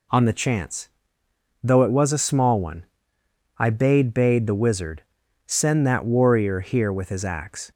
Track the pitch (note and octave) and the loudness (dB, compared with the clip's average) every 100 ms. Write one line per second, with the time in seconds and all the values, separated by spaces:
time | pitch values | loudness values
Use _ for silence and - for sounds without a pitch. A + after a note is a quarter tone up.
0 | _ B2 A#2 G#2 C#3 A2+ D#2 - - _ | _ 2 2 0 -4 -4 -6 -12 -16 _
1 | _ _ _ _ _ _ A#2+ C3 A#2+ C3 | _ _ _ _ _ _ 2 4 4 2
2 | C#3+ D3 - C#3 B2+ A2 E2+ E2 - _ | 0 -2 -2 0 0 0 -4 -10 -18 _
3 | _ _ _ _ _ _ A#2 A2+ C3+ C#3+ | _ _ _ _ _ _ -2 0 2 2
4 | B2+ B2 B2 A#2+ A2 G2+ A#2 G2 E2 D#2+ | 2 0 2 2 0 0 0 -2 -8 -12
5 | _ _ _ _ - - D3+ D3+ C3+ B2 | _ _ _ _ -8 -4 0 2 2 0
6 | A#2 A#2+ B2+ A#2 G2+ F#2 F#2 B2+ G#2+ F#2+ | 0 2 4 4 0 -4 -2 -2 -2 -4
7 | F#2 F#2+ G2 E2 - - - | -6 -6 -6 -8 -10 -16 -18